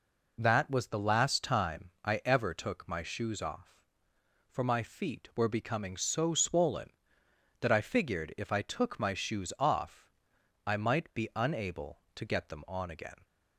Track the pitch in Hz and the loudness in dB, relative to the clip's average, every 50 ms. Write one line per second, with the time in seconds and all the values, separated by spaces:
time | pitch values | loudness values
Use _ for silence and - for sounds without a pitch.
0 | _ _ _ _ _ _ _ - 113 113 113 131 151 - 135 127 113 - - 107 | _ _ _ _ _ _ _ 2 4 6 6 6 4 2 0 0 0 0 -4 0
1 | 101 104 107 113 127 139 - - - - 131 110 95 82 73 65 - 92 _ _ | 2 4 4 4 4 2 2 -2 0 2 2 2 2 0 -4 -8 -12 -18 _ _
2 | - 107 107 - _ 123 131 131 113 90 80 - - 107 92 - - - 87 85 | -2 -2 -2 0 _ 2 2 2 2 -2 -4 -4 -6 -6 -6 -6 -8 -6 -6 -6
3 | 82 - - - 117 113 107 - 90 78 76 - - - _ _ _ _ _ _ | -6 -6 -6 -4 -4 -4 -4 -4 -4 -6 -6 -8 -14 -20 _ _ _ _ _ _
4 | _ _ _ _ _ _ _ _ _ _ _ - 123 123 120 117 113 - - - | _ _ _ _ _ _ _ _ _ _ _ -2 0 2 2 0 0 -6 -6 -4
5 | 202 160 113 - - - _ - 117 110 113 113 - - 117 107 104 92 95 - | -4 -4 -4 -6 -12 -8 _ 0 2 2 2 -2 -2 -2 -4 -4 -4 -6 -6 -4
6 | - - - - 160 165 165 - - - - 175 175 151 101 67 53 - _ _ | -4 -2 0 0 0 2 2 2 2 4 4 4 4 4 2 -2 -8 -10 _ _
7 | _ _ _ _ _ _ _ _ _ _ _ _ - 120 113 107 - - - 254 | _ _ _ _ _ _ _ _ _ _ _ _ 4 4 4 4 4 2 0 0
8 | 185 131 98 82 80 - - - 104 - 107 104 104 - - - 247 233 - - | 2 2 -2 -2 -2 -6 -6 -10 -4 -2 -2 -2 -2 -4 -2 -2 -2 -2 0 -2
9 | 110 98 98 - - - 113 101 92 - - - 135 151 120 - 98 - - - | 0 0 0 -2 -4 -4 -4 -4 -4 -6 -2 0 2 2 2 2 -2 -8 -14 -20
10 | _ _ _ _ _ _ _ _ _ _ _ _ _ 101 104 104 107 113 131 165 | _ _ _ _ _ _ _ _ _ _ _ _ _ -2 -2 2 2 2 2 2
11 | - - _ - 110 - _ 113 117 139 165 117 104 92 85 76 71 73 - _ | 0 -4 _ -4 -4 -2 _ 0 0 0 0 -2 -4 -4 -4 -6 -8 -10 -10 _
12 | _ _ _ - 117 104 107 92 - _ 80 78 73 - 92 95 92 87 80 - | _ _ _ -12 -4 -2 -2 -2 -2 _ -14 -14 -10 -8 -6 -6 -6 -6 -8 -12
13 | - - - - - _ _ _ _ _ _ | -14 -14 -16 -18 -20 _ _ _ _ _ _